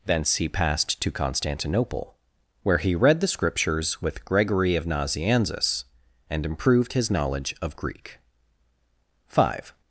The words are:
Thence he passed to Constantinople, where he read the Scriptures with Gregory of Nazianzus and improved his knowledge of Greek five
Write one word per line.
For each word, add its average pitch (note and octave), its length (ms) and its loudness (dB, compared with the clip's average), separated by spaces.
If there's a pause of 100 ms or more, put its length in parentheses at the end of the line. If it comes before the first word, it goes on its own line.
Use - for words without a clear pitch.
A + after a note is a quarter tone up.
Thence D#2+ 320 0
he E2 120 0
passed D2+ 520 -2
to D#2 100 -2
Constantinople, D2 1040 -4 (480)
where F2+ 160 2
he F2+ 160 0
read C#3+ 260 4
the G3 60 0
Scriptures - 720 -2
with - 240 -6
Gregory F#2+ 500 2
of D#2+ 100 -2
Nazianzus E2 1000 -2 (440)
and D#2 160 -2
improved A#2+ 480 2
his A#2+ 180 0
knowledge C#2 500 -2
of D#2 140 -6
Greek - 420 -10 (1080)
five - 460 0 (160)